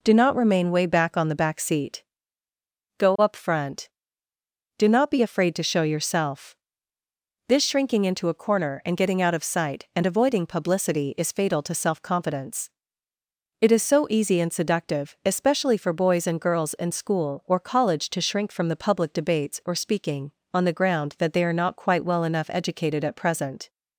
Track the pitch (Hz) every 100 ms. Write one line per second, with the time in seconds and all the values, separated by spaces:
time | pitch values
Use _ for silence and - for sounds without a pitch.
0 | - 220 254 285 226 185 175 180 180 170
1 | 165 170 156 147 156 - - 156 139 -
2 | _ _ _ _ _ _ _ _ _ _
3 | 190 190 208 - - 160 139 - - _
4 | _ _ _ _ _ _ _ _ 214 233
5 | 294 277 226 - 180 165 165 175 156 151
6 | - 175 151 135 - _ _ _ _ _
7 | _ _ _ _ - 277 - 277 269 214
8 | 190 185 175 165 - 202 151 139 - 175
9 | 190 185 180 165 - 185 156 135 - -
10 | 180 185 262 226 165 175 160 190 - 151
11 | 139 - 165 - 196 156 - 170 170 160
12 | - 175 165 139 135 - - _ _ _
13 | _ _ _ _ _ _ 220 226 - 294
14 | 302 220 214 175 165 - 160 170 - 147
15 | 143 _ 196 - 269 285 277 214 185 165
16 | 185 175 175 165 175 170 156 - 170 -
17 | - 190 147 139 - 180 - 254 240 156
18 | - 180 - 202 208 - 170 165 - 190
19 | 165 - 160 160 143 - - 175 - 208
20 | - 143 143 _ _ 180 180 160 190 165
21 | 147 - 165 175 175 170 180 - - 175
22 | 170 175 165 165 156 185 170 - 160 151
23 | 156 - 170 165 139 - - _ _